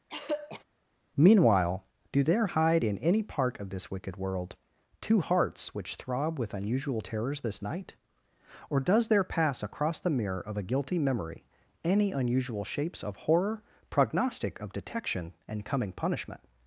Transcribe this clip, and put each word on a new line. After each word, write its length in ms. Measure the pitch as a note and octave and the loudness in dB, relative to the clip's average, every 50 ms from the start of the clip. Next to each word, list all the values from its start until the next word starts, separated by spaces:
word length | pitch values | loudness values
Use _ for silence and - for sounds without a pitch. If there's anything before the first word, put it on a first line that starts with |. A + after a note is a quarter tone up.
| _ _ - - - - D5 D5+ D5 D5+ - - _ _ _ _ _ _ _ _ _ _ _ | _ _ -12 -12 -4 -4 -4 -4 -4 -12 -14 -16 _ _ _ _ _ _ _ _ _ _ _
Meanwhile 680 | - D3 F#3 A3+ G#3 D3 A#2 G#2 F#2+ F2 F2 F#2 F#2 _ _ _ _ _ _ | 6 8 8 10 8 8 6 6 4 2 2 -2 -4 _ _ _ _ _ _
do 120 | - C#3 | 0 2
there 240 | C3+ D3+ F3+ A#3 A3+ | 2 4 2 2 0
hide 360 | F3 - D#3 D#3+ E3 E3 E3 | 0 0 2 2 4 2 2
in 160 | C#3+ G#2+ G2+ - | 2 0 -2 0
any 240 | A#2+ E3 G3 A3 | 2 2 2 2
part 360 | G#3+ - - - C3+ B2 - - | 0 -2 -2 0 0 0 -2 -4
of 120 | G2+ F#2+ | -8 -6
this 200 | G2 F#2 - - | -4 -6 -4 -4
wicked 260 | G2 F#2 - - F#2 | -6 -6 -6 -8 -6
world 400 | F#2+ F#2+ F#2+ F#2+ F#2 F2+ F2+ - _ _ _ _ _ _ _ _ _ | -4 -4 -2 -2 -2 -4 -6 -10 _ _ _ _ _ _ _ _ _
two 200 | - - A3+ G3+ | 0 2 2 2
hearts 520 | - - F3+ F#3 B2+ F2 - - - - | 4 2 2 2 2 2 0 -6 -8 -6
which 220 | - G#2 F2+ - - | -6 -6 -6 -6 -10
throb 440 | - - - B2 C3 D3 D#3+ E3 D3+ | -10 -6 -4 -2 0 -2 -2 -2 -4
with 140 | A#2 - | -4 -4
unusual 480 | - A2 G2 G#2 A#2+ C3+ C#3+ C#3+ B2 A2 | -4 -4 -2 -2 -2 -2 -2 -2 -4 -4
terrors 420 | - - - G#2+ A2+ C3+ D3 - | -4 -4 -4 -2 -2 -2 -4 -4
this 200 | - A2+ G2 - | -4 -4 -4 -4
night? 340 | G#2 G#2 C3+ F#3+ F#3 - - _ _ _ _ _ _ _ _ _ _ - - - - - | -4 -4 -6 -6 -8 -12 -20 _ _ _ _ _ _ _ _ _ _ -20 -20 -20 -8 -2
Or 80 | D3 C#3 | -2 0
does 300 | C3 - F#3+ A#3 A3+ - | 2 4 4 4 4 4
there 160 | A3 G#3 F#3 | 4 2 2
pass 380 | - - E3 D#3+ D3 C3 - | 2 0 2 2 2 0 -2
across 360 | - - - - D3 D#3+ E3+ - | -6 -6 -4 -2 -2 -2 -2 -2
the 120 | - F#3 | -2 0
mirror 300 | D3+ B2 G#2+ G2 F#2 F#2 | 0 2 0 0 -2 -2
of 160 | - G#2 G#2 | -4 -4 -4
a 60 | G#2 | -4
guilty 360 | F#2+ F#2 B2 C#3 C#3 - F#3 F3 | -2 0 -2 -2 0 0 -2 0
memory 460 | D3 C#3 B2+ G#2+ E2+ D#2+ - - _ _ _ _ _ _ _ _ - | 2 0 0 0 -2 -6 -8 -10 _ _ _ _ _ _ _ _ -2
any 280 | E3 F#3+ G#3 G#3 G3+ | 0 2 2 2 2
unusual 520 | - C#3 B2+ A#2+ B2 C3 B2+ B2+ A2+ G#2 G2 | 0 0 0 2 2 0 0 0 -4 -4 -4
shapes 380 | - - - D3 E3+ - - | -4 -4 -2 -4 -4 -4 -4
of 140 | - G2+ F#2 | -6 -6 -6
horror 460 | - - - D#3+ F3 F#3 G#3 A3 G#3+ _ _ _ _ _ _ | -4 2 2 4 4 4 0 -4 -6 _ _ _ _ _ _
prognostic 680 | - - C3+ A#2 - F3 A#3+ B3+ - - - G2 - - | 2 2 2 4 2 0 0 0 -2 -2 -4 -4 -4 -6
of 120 | G#2+ G2+ | -10 -8
detection 600 | - G2+ - - - A3+ - - - F#2 E2+ E2+ - _ _ | -8 -8 -8 -6 -8 -6 -6 -4 -4 -4 -6 -6 -10 _ _
and 180 | - G#2+ G#2+ G2+ | -8 -8 -8 -4
coming 280 | - D3 C3 A2 G2 | -4 -2 -2 -2 -4
punishment? 480 | - - - F#3 F#3 - - - F2+ - _ _ _ _ _ | -4 -4 -2 -2 -2 -4 -6 -10 -12 -14 _ _ _ _ _